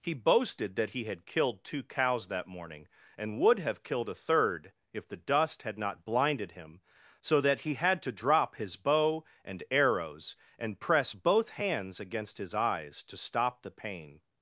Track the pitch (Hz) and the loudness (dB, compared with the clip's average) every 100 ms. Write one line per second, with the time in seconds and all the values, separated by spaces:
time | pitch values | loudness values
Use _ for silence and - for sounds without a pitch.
0 | - 143 104 226 262 - 104 98 107 127 | -4 0 6 6 4 -4 -4 0 -2 -2
1 | 110 92 - 160 135 101 - 147 - - | -6 -8 -4 0 0 0 -8 -8 -6 0
2 | 127 123 92 95 90 90 85 76 - _ | 0 0 -2 -6 -6 -10 -10 -14 -18 _
3 | - - 107 110 190 233 139 107 - 131 | -20 -8 -6 2 4 4 0 -4 -4 -4
4 | 107 90 - 160 113 87 78 _ _ 110 | -4 -6 0 2 2 -2 -10 _ _ -12
5 | - 92 - 143 156 - 117 104 104 - | -10 -12 0 2 2 -2 -8 -4 -4 -4
6 | - 117 143 139 95 90 80 85 _ _ | -2 2 2 0 -6 -10 -18 -20 _ _
7 | - _ - 151 139 135 156 131 175 190 | -20 _ 2 4 4 2 -2 0 2 2
8 | 131 107 120 156 127 - 101 - 139 156 | -2 -2 2 4 2 -4 -8 -4 2 4
9 | 156 160 - _ - 95 - 135 135 101 | 4 0 -8 _ -12 -10 -2 2 4 2
10 | 82 73 - - _ _ 110 98 - 160 | -2 -8 -14 -16 _ _ -8 -6 2 2
11 | 131 104 170 208 220 - 202 131 95 92 | 2 -2 2 2 0 -6 -4 -2 -4 -8
12 | 95 110 104 - 95 104 113 90 76 - | -6 -6 -6 -8 -4 0 0 -2 -6 -14
13 | - - - 120 123 - 95 - 110 92 | -14 -10 -4 0 0 -2 -16 -10 -10 -10
14 | 76 73 _ _ | -12 -18 _ _